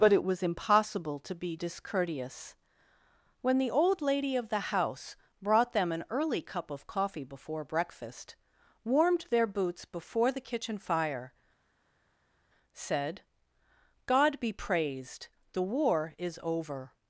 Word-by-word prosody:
But 215 -1 +10
it 200 - +7
was 185 -1 0
impossible 180 -3 +2
to 185 +6 -8
be 170 -1 -5
discourteous 170 -5 -4 0.9
when 255 +1 +4
the 260 -2 +2
old 340 +7 +4
lady 275 -2 +1
of 235 -3 -3
the 210 -2 -2
house - - -1 0.2
brought 225 +4 +4
them 185 -6 +2
an 165 0 -4
early 295 +7 0
cup 175 -5 -7
of 140 - -9
coffee 195 -8 -2
before 150 +3 -8
breakfast, 170 +4 -5 0.5
warmed 330 +7 +4
their 235 -1 +5
boots 195 -4 -3
before 230 +9 0
the 270 - -6
kitchen 230 -4 -5
fire, 155 - -2 1.4
said, 145 +2 -3 0.9
"God 280 +3 +5
be 230 -4 -2
praised, 150 -10 -3 0.2
the 185 - -2
war 185 - +1
is 175 -2 -6
over." 155 -6 -4
190 Hz, 135 wpm, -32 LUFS, 160-240 Hz, 1.4 s, But